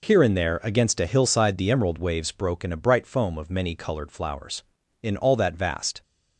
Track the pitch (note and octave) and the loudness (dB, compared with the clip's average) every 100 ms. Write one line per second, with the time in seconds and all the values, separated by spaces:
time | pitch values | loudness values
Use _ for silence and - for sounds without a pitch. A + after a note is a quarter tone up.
0 | - G3+ B2+ F#2+ E2+ E2 A2+ G#2+ A#2 - | 4 6 6 4 0 0 -2 0 0 0
1 | F2 C3 B2 A#2 G#2+ F#2 F#2 C3 F#2 D#2 | 0 2 2 2 2 2 0 2 0 0
2 | F2 E2 D#2+ - F#2 F2 F#2 D#2+ A#2+ B2 | -2 -2 -4 -4 -4 -4 -6 -2 2 2
3 | - C3+ G2+ D#2 D#2 F#2 F2+ E2 - D2+ | 0 -4 -4 -4 -6 -4 -4 -6 -8 -8
4 | D2 - D#2+ C#2+ - - _ _ _ _ | -8 -8 -6 -6 -10 -14 _ _ _ _
5 | A2+ G2+ C3 B2+ F#2 D#2+ F2+ - - - | -6 0 2 2 0 0 -4 -4 -8 -10
6 | _ _ _ | _ _ _